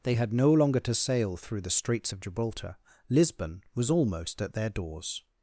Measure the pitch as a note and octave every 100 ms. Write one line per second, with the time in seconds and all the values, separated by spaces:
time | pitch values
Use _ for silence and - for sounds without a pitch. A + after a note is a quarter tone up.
0 | B2+ A#2 A#2 A#2+ C#3 D#3 C#3+ B2+ - A2+
1 | - B2+ G#2 F2 - G#2+ F2+ - - A#2+
2 | - G2 G2+ F#2 A2+ - F2+ - _ _
3 | _ C3 E3 - D#2+ F2+ _ - A#2 E3+
4 | B2 E2 E2 - F#2+ A2 A2 G2+ E2+ D#2+
5 | - - _ _